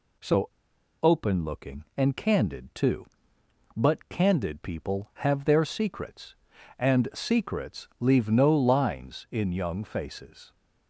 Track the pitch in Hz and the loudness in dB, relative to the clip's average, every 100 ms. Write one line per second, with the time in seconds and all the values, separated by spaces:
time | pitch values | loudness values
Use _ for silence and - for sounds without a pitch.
0 | _ _ - 98 95 _ _ _ _ _ | _ _ -2 0 0 _ _ _ _ _
1 | 165 170 107 92 76 73 - 69 - - | 2 4 2 0 -2 -6 -10 -12 -12 -2
2 | 139 - - 156 95 67 64 - 135 76 | 0 0 0 2 0 -4 -14 -2 -2 -2
3 | - _ _ _ _ _ _ - 127 160 | -8 _ _ _ _ _ _ 0 0 0
4 | - - 190 170 95 76 - 82 - 98 | -8 0 2 2 -2 -6 -8 -8 -4 -6
5 | 104 - 143 143 143 151 156 - 220 - | -6 -4 -2 0 2 2 2 -2 -4 -4
6 | - - - _ _ - - - 131 127 | -12 -12 -20 _ _ -20 -20 -2 2 2
7 | 120 - - 233 - 80 69 - - _ | 0 -4 0 0 0 -8 -8 -14 -20 _
8 | 123 135 107 113 143 156 123 131 127 67 | 2 2 4 4 4 4 4 4 2 -4
9 | 64 - - 113 98 90 87 92 107 - | -12 -16 -8 -4 -2 -2 -4 -4 -6 -8
10 | 73 - 64 - - _ _ _ | -8 -12 -18 -20 -20 _ _ _